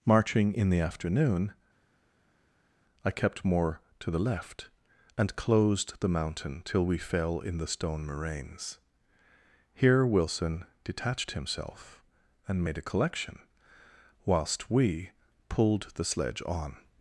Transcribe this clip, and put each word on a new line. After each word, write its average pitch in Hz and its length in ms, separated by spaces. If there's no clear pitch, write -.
Marching 110 480
in 98 180
the 87 80
afternoon, 92 720
I 98 80
kept - 320
more 87 360
to - 100
the 82 80
left, 98 500
and 104 200
closed 107 640
the 101 80
mountain 80 560
till 92 200
we 90 140
fell 82 400
in 87 200
the 80 100
stone 80 360
moraines. 76 760
Here 131 320
Wilson 82 600
detached - 480
himself - 720
and 92 160
made 78 160
a - 40
collection, - 580
whilst 82 460
we 95 400
pulled 107 460
the 82 100
sledge 62 400
on. 78 320